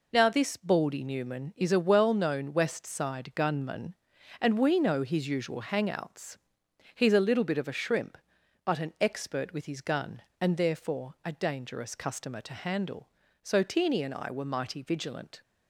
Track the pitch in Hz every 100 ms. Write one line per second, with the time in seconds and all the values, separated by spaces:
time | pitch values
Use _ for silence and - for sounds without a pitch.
0 | _ 233 226 277 269 - 175 175 151 139
1 | 131 135 123 127 139 - 180 190 170 202
2 | 220 220 165 139 139 151 160 - - -
3 | 139 131 131 - 151 147 131 - 143 -
4 | _ _ - - 233 214 269 359 269 139
5 | 131 160 139 139 120 - 110 202 208 -
6 | - - - - _ _ _ _ - -
7 | 240 202 196 240 160 147 139 - - 220
8 | - - _ _ _ _ - 156 160 _
9 | 214 - - 139 135 151 147 135 - 147
10 | 135 117 _ _ 180 170 175 156 - 135
11 | 127 - 170 151 175 139 123 131 120 -
12 | 139 - 135 117 - 127 180 196 185 -
13 | - _ _ _ - 202 190 330 349 226
14 | 139 135 - 127 139 131 127 143 131 165
15 | 156 120 - - _ _